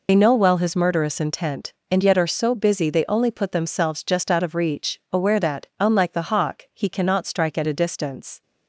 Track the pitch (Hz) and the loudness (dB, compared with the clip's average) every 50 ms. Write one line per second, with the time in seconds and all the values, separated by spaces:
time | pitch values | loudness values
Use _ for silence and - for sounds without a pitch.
0 | _ - 190 196 202 226 254 233 202 180 180 170 175 170 - 180 175 180 175 165 | _ 4 4 6 6 6 6 6 4 4 4 2 0 -2 0 0 0 2 2 0
1 | 151 151 - - 156 151 - - 170 151 139 - - - _ _ _ _ 185 190 | 0 -2 -2 -4 -4 -4 -4 -4 -6 -6 -6 -6 -10 -16 _ _ _ _ 0 2
2 | 196 196 190 190 175 170 - - 233 233 247 208 214 208 202 - 170 151 147 165 | 4 4 4 4 2 0 -2 -2 -2 -2 0 2 0 0 2 2 -2 0 0 0
3 | 151 - 208 226 247 240 233 - 208 185 - 170 165 160 - - 170 160 156 - | 0 0 0 0 0 -2 0 -2 -6 -2 -2 -4 -4 -2 -2 -2 -2 -2 -2 -6
4 | - - 180 180 - - 180 170 180 160 160 170 170 160 147 - - - - _ | -4 -2 -2 -2 0 0 0 0 0 -2 -2 -2 -2 -2 -2 -4 -6 -8 -8 _
5 | _ _ - 185 180 202 214 208 175 156 143 139 - _ _ _ 190 220 220 208 | _ _ -4 0 0 2 0 2 0 -2 -4 -6 -12 _ _ _ 0 2 4 2
6 | 185 170 _ 175 165 - 220 202 165 - - - - _ _ _ - 185 - - | 2 0 _ -6 -4 0 0 0 0 -2 -4 -10 -20 _ _ _ -4 -4 -2 -2
7 | 180 180 190 190 170 - - - 165 156 - 165 151 156 147 147 170 170 - - | 0 0 0 -2 -2 -6 -4 -2 -2 -2 -2 -2 -2 -2 0 -2 -2 -4 -2 -6
8 | - 143 135 - - - - - _ _ _ _ _ | -6 -6 -6 -10 -14 -18 -20 -20 _ _ _ _ _